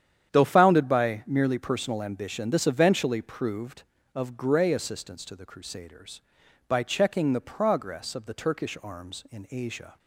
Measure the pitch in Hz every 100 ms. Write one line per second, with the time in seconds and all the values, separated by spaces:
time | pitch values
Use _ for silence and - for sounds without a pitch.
0 | _ _ _ 143 135 185 190 165 135 131
1 | 117 107 - 139 135 123 - 123 - 110
2 | 104 98 98 - 110 160 156 127 170 185
3 | 139 113 - - 123 101 120 - _ _
4 | _ 135 127 120 131 151 180 151 - 104
5 | - 90 - 92 95 90 - 98 85 -
6 | - - _ _ _ _ _ 123 123 -
7 | 196 190 151 123 - - 220 170 98 82
8 | - 131 110 107 160 156 139 - 104 87
9 | 90 95 - 113 95 127 120 - - -